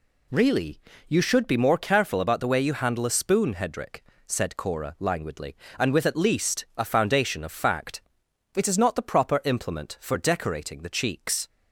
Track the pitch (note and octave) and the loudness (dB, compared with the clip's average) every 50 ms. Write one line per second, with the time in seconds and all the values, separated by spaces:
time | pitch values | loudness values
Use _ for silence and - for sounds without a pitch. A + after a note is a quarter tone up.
0 | _ _ _ _ _ _ B2+ D3+ A#3+ C#4 A#3+ A#2 E2 D2+ D2 - _ - - - | _ _ _ _ _ _ 2 2 4 4 2 0 -2 -6 -12 -14 _ -20 -20 -20
1 | _ - D3 F3 E3+ - - B3+ A#3 - C#3+ A#2+ B2 C3+ E3 F3 - - F#3+ G#3 | _ 2 2 2 4 4 4 2 4 2 2 4 4 4 4 2 2 2 2 2
2 | G3+ - - F#2 F#2+ A#2 A#2 A2 B2 B2 C3 C3 C3+ D3 G#2+ - C3 B2 A#2+ A2+ | 4 2 0 0 2 2 0 0 2 0 0 2 2 0 -2 -2 -2 -2 0 0
3 | A#2+ B2 - - - - F#3 A3+ A3 C#3+ F#2+ F2 G2+ E2 - - C#2 - - - | -2 0 -2 -2 2 2 2 2 2 0 -2 -4 -6 -6 -6 -10 -12 -12 -14 -20
4 | _ - _ _ _ - - - G2+ F2 - - - G2 E2+ D#2 D2+ D2 - _ | _ -20 _ _ _ -8 -2 -2 -2 -2 -4 -4 -4 -4 -2 -2 -6 -8 -8 _
5 | F#2+ G2 F2+ D#2+ D#2 D#2 D2 - D2+ C#2+ - _ - - - - B2 C3+ C3 D#3+ | -2 -2 -2 -2 -4 -10 -10 -10 -12 -12 -12 _ -20 -20 -2 0 2 4 4 4
6 | D#3 E3 - D3+ F3+ A3+ F3+ A2+ - - - - - _ _ - A2+ - - A2+ | 2 2 0 2 2 2 2 2 0 -4 -4 -4 -8 _ _ -6 -4 2 2 2
7 | G#2+ G#2 C#3 C#3 B2+ - - E2 D#2 D#2+ - - - B2 F#2 D2+ - - - - | 4 4 2 2 2 0 -4 -6 -8 -10 -8 -2 0 0 0 0 -6 -12 -16 -16
8 | _ _ _ _ _ _ _ _ _ _ _ F#3 G3 G#3 F#3 F#3+ A#3+ A#3+ - - | _ _ _ _ _ _ _ _ _ _ _ -2 -2 0 2 4 2 2 2 -2
9 | - - - D#3+ C3 - D3+ C#3+ - C#3+ B2+ A#2 - - E2+ D#2 D2 - - _ | -6 2 2 2 2 2 0 0 2 0 -2 0 -2 -6 -6 -6 -8 -12 -16 _
10 | - - - E2+ - D#3 E3+ - - G2+ E2 D2+ - - D2+ C#2+ D#2+ F2 - - | -4 -4 -4 0 0 0 0 0 -2 -4 -6 -4 -8 -10 -14 -12 -12 -8 -6 -4
11 | - A2+ D#2+ _ _ - - - - _ _ _ _ _ | -4 -4 -4 _ _ -4 -4 -4 -4 _ _ _ _ _